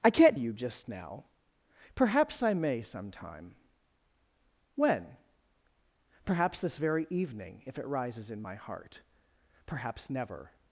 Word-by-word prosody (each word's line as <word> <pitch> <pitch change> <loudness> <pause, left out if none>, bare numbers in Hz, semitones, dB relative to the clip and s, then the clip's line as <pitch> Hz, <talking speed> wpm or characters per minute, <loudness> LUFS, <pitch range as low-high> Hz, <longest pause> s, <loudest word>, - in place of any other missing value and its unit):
"I 225 - +11
can't 320 +6 +9
you 115 -3 -3
just 120 +1 -7
now; - - -11 0.7
perhaps 285 +3 +4
I 220 -2 +5
may 150 -10 0
sometime." 85 -6 -13 1.2
"When?" 300 +2 +2 1.1
"Perhaps 180 -2 +1
this 175 - -3
very 160 +1 +1
evening, 175 - -5
if 130 - -12
it - - -7
rises 120 -5 -4
in 110 -1 -9
my 95 -3 -9
heart; - - -13 0.7
perhaps - - -7
never. - - -7
145 Hz, 125 wpm, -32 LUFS, -, 1.2 s, I